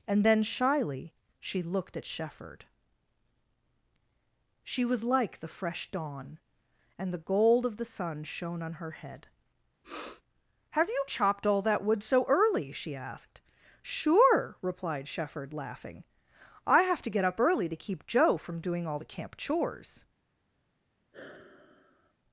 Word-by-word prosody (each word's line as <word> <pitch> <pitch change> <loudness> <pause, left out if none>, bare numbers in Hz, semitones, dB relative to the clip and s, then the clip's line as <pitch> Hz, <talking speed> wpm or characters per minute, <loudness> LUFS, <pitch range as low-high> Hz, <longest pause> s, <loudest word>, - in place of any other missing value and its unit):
And 205 0 +3
then 220 0 +6
shyly 225 - 0 0.3
she 185 -2 -3
looked 185 +2 -4
at - - -8
Shefford. - - -8 2.0
She 250 - -1
was 240 -2 0
like 250 -3 +1
the 160 - -9
fresh 170 +1 -6
dawn, 150 -5 -8 0.6
and 190 0 -4
the 175 -2 -7
gold 225 +7 +4
of 230 -4 -3
the 235 - -4
sun 170 -9 -6
shone 170 +2 -6
on 165 0 -6
her 165 -1 -9
head. - - -14 1.4
"Have 320 +2 +3
you 275 -11 -1
chopped 200 -3 +1
all 205 -1 +4
that 210 -2 +2
wood 215 0 +2
so 255 +4 +3
early?" 365 - +4
she 150 0 -6
asked. 130 0 -12 0.4
"Sure," 470 +2 +5
replied 175 -6 -4
Shefford, 150 -3 -6
laughing. 150 -2 -10 0.6
"I - - +8
have 360 -3 0
to - - -5
get 205 -4 +1
up 185 +4 0
early 325 - +4
to 165 - -6
keep 190 +3 -8
Joe 235 - +5
from 170 +1 -8
doing 175 -1 -3
all 150 -1 -4
the 155 - -13
camp - - -11
chores." 315 +4 -3
195 Hz, 140 wpm, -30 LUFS, 165-240 Hz, 2.0 s, I